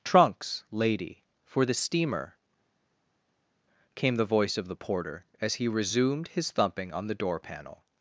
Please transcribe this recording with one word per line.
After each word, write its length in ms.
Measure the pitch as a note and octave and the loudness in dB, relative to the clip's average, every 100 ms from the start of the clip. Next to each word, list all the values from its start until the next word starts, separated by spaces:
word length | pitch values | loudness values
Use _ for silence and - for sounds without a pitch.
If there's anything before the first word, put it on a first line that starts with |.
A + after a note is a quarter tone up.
"Trunks, 600 | - F3+ C#3+ F2 - - _ | 6 8 6 2 -12 -12 _
lady, 500 | A2 A2+ G#2+ F#2 - _ _ | 0 0 0 -6 -12 _ _
for 180 | _ C3+ | _ 0
the 120 | B2+ | 2
steamer!" 600 | A#2+ - E3+ D#3+ F2 C2+ _ _ _ _ _ _ _ _ _ _ _ _ _ _ _ _ | 0 0 0 0 -2 -6 _ _ _ _ _ _ _ _ _ _ _ _ _ _ _ _
came 220 | - C3+ A#2 | -2 0 2
the 80 | |
voice 320 | G#2 G#2+ G2+ - | 2 2 2 -2
of 100 | F2+ | -6
the 80 | |
porter, 500 | F2+ - F#2+ D#2+ D#2 _ _ | -10 -4 -4 -4 -10 _ _
as 140 | A2 | -4
he 140 | - A#2 | -2 -2
resumed 580 | A2 G2+ A#2 C3 C#3+ E3+ | -2 0 2 0 -2 -4
his 240 | - D#3+ | -6 -2
thumping 420 | - G2+ - F#2 | 0 0 0 -8
on 140 | E2 G#2 | -6 -6
the 80 | |
door 240 | G#2+ F#2+ E2 | -4 -2 -4
panel. 460 | - D#2 C#2 - _ _ | -8 -14 -14 -18 _ _